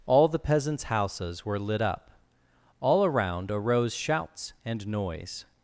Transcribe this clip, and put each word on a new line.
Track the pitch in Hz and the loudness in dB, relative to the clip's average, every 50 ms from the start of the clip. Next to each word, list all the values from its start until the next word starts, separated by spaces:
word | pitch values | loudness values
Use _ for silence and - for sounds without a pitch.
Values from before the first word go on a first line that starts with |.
| _ | _
All | - 127 139 156 | 6 6 6 6
the | 160 156 156 | 6 4 -2
peasants' | - 143 151 151 139 151 151 131 - | 0 2 2 2 2 0 -4 -4 -4
houses | - 113 107 101 98 - - 95 85 85 85 - | -2 -2 0 0 -2 -4 -6 -6 -6 -6 -8 -6
were | 107 101 101 | -4 -4 -2
lit | 101 104 107 107 | -2 -2 -2 0
up. | 110 101 - - _ - - _ _ _ _ _ _ _ _ _ _ _ _ _ | 0 -2 -2 -4 _ -20 -20 _ _ _ _ _ _ _ _ _ _ _ _ _
All | 135 131 156 190 202 | 2 2 4 4 4
around | 175 139 123 101 90 87 87 92 101 | 4 2 2 0 0 -2 -4 -4 -4
arose | 104 104 101 117 120 120 120 117 - | -4 -2 0 2 2 2 2 0 -2
shouts | - - - 156 160 160 - _ - - - - _ _ | -6 -2 -2 -2 -2 -2 -8 _ -16 -16 -16 -18 _ _
and | 113 117 107 101 | -8 -6 -6 -4
noise. | 104 107 104 101 90 82 78 90 90 - - - _ _ _ | -4 -4 -2 -2 -4 -6 -8 -10 -12 -14 -16 -16 _ _ _